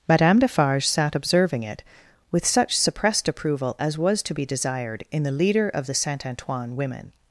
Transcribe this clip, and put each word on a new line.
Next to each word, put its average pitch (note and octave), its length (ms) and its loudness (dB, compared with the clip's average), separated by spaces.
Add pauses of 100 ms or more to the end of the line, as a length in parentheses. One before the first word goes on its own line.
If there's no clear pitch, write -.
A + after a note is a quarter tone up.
Madame E3 300 6
Defarge C#3+ 480 2
sat D3 280 0
observing D3+ 480 2
it, G#2+ 200 -10 (480)
with F3 140 0
such - 320 2
suppressed - 500 0
approval C#3+ 520 -2
as D3+ 180 -2
was F#3+ 260 0
to E3 120 -6
be D3 100 -4
desired B2+ 680 -4
in D3+ 100 -2
the C#3 100 0
leader G3+ 380 2
of D3 160 -4
the C#3 80 -6
Saint C#3 320 -4
Antoine B2 500 -6
women. B2+ 380 -6 (180)